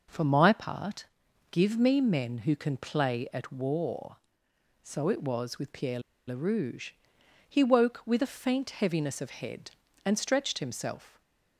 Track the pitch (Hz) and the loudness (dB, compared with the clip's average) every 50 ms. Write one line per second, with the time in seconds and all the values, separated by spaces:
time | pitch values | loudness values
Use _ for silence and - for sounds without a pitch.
0 | _ - - - 160 143 139 143 160 190 220 - - - - - - 190 - - | _ -12 -4 0 2 4 6 8 8 8 8 4 -2 -10 -8 -6 -8 -8 -8 -10
1 | - _ _ _ _ _ _ _ _ _ - 170 190 208 226 226 240 254 269 285 | -16 _ _ _ _ _ _ _ _ _ 2 2 2 2 4 4 4 4 4 4
2 | 269 233 175 139 123 117 120 117 101 165 151 - - 151 139 - - - - 156 | 4 2 2 2 0 -2 -6 -2 0 0 0 0 0 -4 -4 -4 -6 -4 0 0
3 | 143 131 123 117 131 - - 131 - - 131 131 131 135 147 165 170 127 90 - | 2 2 0 -2 -4 -6 -6 -8 -8 -8 -8 -6 -4 -2 -2 -2 -2 -4 -6 -6
4 | - - - _ _ _ _ _ _ _ _ _ _ _ _ _ _ - - - | -10 -14 -18 _ _ _ _ _ _ _ _ _ _ _ _ _ _ -10 -6 -2
5 | 139 175 240 - 165 139 123 117 123 120 - - 147 - - - 147 131 123 123 | 0 0 0 0 -2 -4 -4 -4 -4 -6 -8 -10 -10 -10 -8 -6 -4 -4 -4 -6
6 | 123 _ _ _ _ - 127 123 151 196 226 220 156 120 - - - - _ _ | -8 _ _ _ _ -10 -8 -6 -4 -2 -2 -2 -2 -4 -6 -10 -14 -16 _ _
7 | _ _ _ _ _ _ _ _ _ _ - 285 277 233 254 240 233 240 - - | _ _ _ _ _ _ _ _ _ _ 2 2 6 6 6 6 6 4 0 -6
8 | - 220 233 233 285 - - - - 262 254 269 262 - - - 214 180 165 160 | -2 0 0 0 0 -2 -4 -4 -2 0 0 0 -2 -6 -4 -2 0 0 0 0
9 | 147 143 - - 139 - - - 127 110 - - - - - _ _ _ _ _ | -2 -2 -4 -6 -10 -10 -8 -10 -10 -10 -10 -12 -14 -18 -20 _ _ _ _ _
10 | _ 196 214 208 - - 269 277 277 - - - 151 123 117 - - 120 113 - | _ 0 0 0 0 0 0 0 0 -2 -6 -4 -6 -6 -6 -6 -6 -6 -8 -8
11 | - - _ _ _ _ _ _ _ _ _ | -16 -20 _ _ _ _ _ _ _ _ _